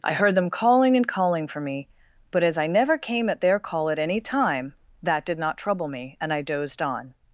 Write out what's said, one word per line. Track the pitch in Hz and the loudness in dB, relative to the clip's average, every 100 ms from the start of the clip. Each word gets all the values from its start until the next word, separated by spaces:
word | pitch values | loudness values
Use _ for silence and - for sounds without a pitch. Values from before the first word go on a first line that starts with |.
I | - | -2
heard | 151 202 | 2 4
them | 190 180 | 4 0
calling | - 233 247 262 254 | 0 4 6 6 4
and | 240 | 2
calling | 190 180 170 151 | 0 0 0 -2
for | 151 | -6
me, | 143 139 139 _ _ _ _ | -6 -8 -10 _ _ _ _
but | 180 | 2
as | 170 160 | 2 2
I | 156 | 2
never | 190 269 311 | 2 2 0
came | - 233 220 | 0 -2 -2
at | 160 | 2
their | 180 202 | 2 2
call | - 165 156 | -2 -2 -2
at | 151 | 0
any | 156 208 | 0 -2
time, | - 277 220 139 135 - _ _ | -2 0 0 0 -6 -14 _ _
that | 175 151 - | -2 -2 -2
did | 160 | -2
not | 156 - | -2 -4
trouble | 208 190 151 | -2 -2 -2
me | 135 131 - | -6 -12 -8
and | 156 | -4
I | 151 | -2
dozed | 147 143 143 - | -2 -4 -4 -4
on. | 147 120 127 _ _ | -4 -4 -8 _ _